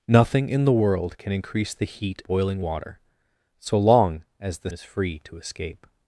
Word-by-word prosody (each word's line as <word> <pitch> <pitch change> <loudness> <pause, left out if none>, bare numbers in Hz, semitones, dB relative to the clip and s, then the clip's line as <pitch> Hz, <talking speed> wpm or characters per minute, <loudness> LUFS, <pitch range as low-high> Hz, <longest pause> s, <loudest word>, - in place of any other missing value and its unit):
Nothing 115 +4 +5
in 140 +2 +1
the 135 - +6
world 95 -6 +1
can 100 - -8
increase 100 +2 -3
the 105 - -3
heat 100 -2 -8
boiling 95 +1 -1
water 80 -3 -7 0.6
so 110 - -1
long 100 -7 +5 0.2
as 95 -4 -7
the 95 - -7
is 85 - -13
free 90 -5 -5
to 80 - -18
escape." 85 - -10
100 Hz, 180 wpm, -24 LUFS, 90-110 Hz, 0.6 s, the